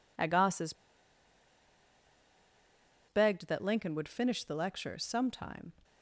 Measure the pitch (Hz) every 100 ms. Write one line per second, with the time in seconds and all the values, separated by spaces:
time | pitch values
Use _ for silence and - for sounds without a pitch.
0 | _ - 165 175 190 - 160 - _ _
1 | _ _ _ _ _ _ _ _ _ _
2 | _ _ _ _ _ _ _ _ _ _
3 | _ 208 214 190 165 160 190 220 180 151
4 | 151 - 247 226 - 151 185 - - -
5 | - 233 254 - - - - - _ _